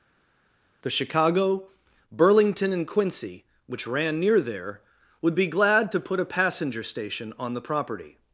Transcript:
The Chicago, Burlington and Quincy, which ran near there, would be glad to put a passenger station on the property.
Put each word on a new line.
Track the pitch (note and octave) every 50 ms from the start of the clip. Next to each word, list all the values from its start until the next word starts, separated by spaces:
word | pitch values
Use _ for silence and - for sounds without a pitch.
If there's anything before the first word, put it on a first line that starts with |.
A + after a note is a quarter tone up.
| _ _ _ _ _ _ _ _ _ _ _ _ _ _ _ _
The | _ B2+
Chicago, | - - C3+ - - D#3+ D#3+ E3 F3 F#3 G3 F#3+ G3 F#3+ F#3+ _ _ _ _ _ _ _ _ _
Burlington | A2+ G#2+ D#3+ F#3+ G#3 A3 G#3 G#3 F#3 - G3 F#3+
and | F#3+ F3 E3
Quincy, | - - G#3 G3+ F3+ - - - G2 F2+ F2 _ _ _ _ _
which | - B2 A#2 -
ran | A2+ B2 C#3+ D#3+ D#3+ D#3 D#3
near | F3 G3+ A3+ G3
there, | C#3 A#2+ G#2+ F#2+ F2+ G2+ G2+ - _ _ _ _ _ _ _ _
would | - E3+ D#3+
be | F3 F#3+
glad | E3 D3 F#3 G#3 G3+ G#3+ A3 A#3 G3
to | - F3
put | - - F#3+ F3+
a | C3+
passenger | - - F3+ F#3 F3+ E3+ - E3 C#3 A2+ A2+ G#2+
station | - - B2 G#2+ G2+ - - A#2 G#2+ -
on | - B2+ A#2+ B2
the | A#2+
property. | - - D3+ D3 C#3 - A2+ F#2 D#2+ D2+ - _ _ _